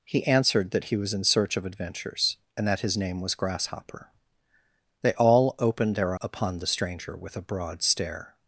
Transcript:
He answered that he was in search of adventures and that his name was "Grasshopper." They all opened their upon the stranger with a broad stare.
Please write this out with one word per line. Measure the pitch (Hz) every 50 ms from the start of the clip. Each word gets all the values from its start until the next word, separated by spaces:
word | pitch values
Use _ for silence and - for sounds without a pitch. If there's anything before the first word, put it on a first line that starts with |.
| _
He | - - 170 -
answered | 151 131 131 135 - - 110 95 92
that | - 95 -
he | - 120
was | 101 101 101 110
in | 98 95
search | - - 110 104 - -
of | - 90
adventures | 92 - - 90 87 87 - - - - - - - - _ _ _ _
and | - 107
that | 104 98 95
his | - 104 92
name | 104 98 90 90 90
was | 92 92 -
"Grasshopper." | - 98 95 92 85 - - - - - - - - - _ _ _ _ _ _ _ _ _ _ _ _ _ _ _ _ _ _ _
They | - 123 -
all | - 120 117 117 123 131 135 -
opened | - 120 113 113 - 117 107 101
their | 104 98 90 92 92
upon | - 101 - - 110 92 90 85
the | 85
stranger | - - - 101 90 90 85 - - 82
with | 85 92 85 -
a | 104
broad | 87 - 104 92 87 82 85 82
stare. | - - - - 92 82 82 - - - _ _ _